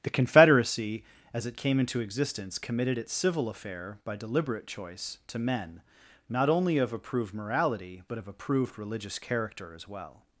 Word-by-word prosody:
The -, -, -3 dB
Confederacy, 125 Hz, -6 st, +7 dB, 0.3 s
as 115 Hz, 0 st, -4 dB
it 120 Hz, -1 st, -8 dB
came 135 Hz, -1 st, +1 dB
into 125 Hz, -1 st, 0 dB
existence, 110 Hz, -3 st, -4 dB
committed 125 Hz, +1 st, -2 dB
its 115 Hz, -, -7 dB
civil 165 Hz, -10 st, 0 dB
affair, 100 Hz, -1 st, -11 dB
by 110 Hz, -, -7 dB
deliberate 115 Hz, +2 st, -3 dB
choice, 90 Hz, -1 st, -9 dB
to -, -, -8 dB
men, 115 Hz, -9 st, -4 dB, 0.5 s
not 130 Hz, +5 st, +1 dB
only 170 Hz, 0 st, +3 dB
of 125 Hz, -3 st, +1 dB
approved 115 Hz, -2 st, -5 dB
morality, 105 Hz, -, -2 dB
but 120 Hz, -, -7 dB
of 110 Hz, -, -11 dB
approved 125 Hz, +4 st, -3 dB
religious 105 Hz, -1 st, -7 dB
character 110 Hz, -7 st, -5 dB
as 80 Hz, -, -15 dB
well. -, -, -14 dB
115 Hz, 160 wpm, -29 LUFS, 105-130 Hz, 0.5 s, Confederacy